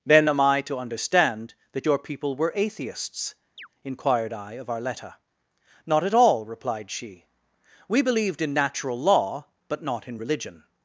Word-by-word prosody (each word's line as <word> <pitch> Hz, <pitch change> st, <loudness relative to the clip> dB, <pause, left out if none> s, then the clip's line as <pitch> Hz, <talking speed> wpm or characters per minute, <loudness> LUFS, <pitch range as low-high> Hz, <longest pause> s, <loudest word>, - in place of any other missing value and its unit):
"Then 155 Hz, 0 st, +8 dB
am 145 Hz, -2 st, +2 dB
I 140 Hz, 0 st, +5 dB
to 140 Hz, -1 st, -6 dB
understand 115 Hz, -1 st, +1 dB, 0.2 s
that 135 Hz, +3 st, -4 dB
your 145 Hz, -3 st, +3 dB
people 145 Hz, -2 st, -5 dB
were 160 Hz, +4 st, 0 dB
Atheists?" 205 Hz, +1 st, -4 dB, 0.5 s
inquired 125 Hz, -4 st, -1 dB
I 105 Hz, 0 st, -10 dB
of 130 Hz, +1 st, -11 dB
Arletta. 120 Hz, 0 st, -6 dB, 0.7 s
"Not 155 Hz, 0 st, +3 dB
at 195 Hz, +3 st, -1 dB
all," 230 Hz, -, +6 dB
replied 110 Hz, -2 st, -6 dB
she. 95 Hz, -8 st, -9 dB, 0.6 s
"We 240 Hz, +8 st, +4 dB
believed 220 Hz, -, 0 dB
in 145 Hz, -3 st, -1 dB
Natural 140 Hz, -3 st, 0 dB
Law 190 Hz, -, +3 dB, 0.2 s
but -, -, -5 dB
not -, -, -5 dB
in 115 Hz, -2 st, -9 dB
religion. 110 Hz, -, -5 dB
140 Hz, 155 wpm, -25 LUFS, 115-155 Hz, 0.7 s, Then